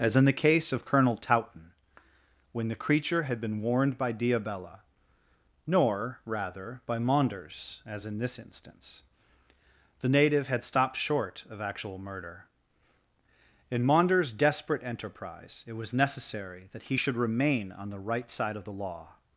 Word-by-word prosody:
As 115 +2 +3
in 135 - +9
the 140 - +7
case 160 +2 +5
of 130 - -3
Colonel 130 -5 +4
Towton, 115 -10 0 0.8
when 115 -1 -3
the 115 - -5
creature 155 +3 +2
had 120 -5 -4
been 110 -2 -4
warned 125 +4 +2
by 125 -3 -1
Diabella, 105 -6 -2 0.9
nor, 125 - +2
rather, 105 +2 -6
by 120 -1 -2
Maunders, 125 -6 -1
as 105 -1 -8
in 105 -1 -6
this 125 0 -1
instance, 115 +1 -10 1.0
the - - -3
native 145 +1 +5
had 120 -3 -1
stopped 130 0 +2
short 150 -1 -1
of 110 -1 -11
actual 100 -1 -6
murder. 95 -1 -11 1.2
In 120 -1 -1
Maunders' 170 +2 +5
desperate 150 +3 +2
enterprise 120 -2 -9
it 115 - -11
was 115 +1 -6
necessary 110 -9 -1
that - - -14
he 135 - -2
should 130 0 +1
remain 120 -3 +1
on 100 +1 -10
the 100 -1 -10
right 115 +4 -4
side 105 -1 -2
of 105 - -10
the 100 -2 -10
law. 85 -5 -9
120 Hz, 150 wpm, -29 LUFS, 105-135 Hz, 1.2 s, in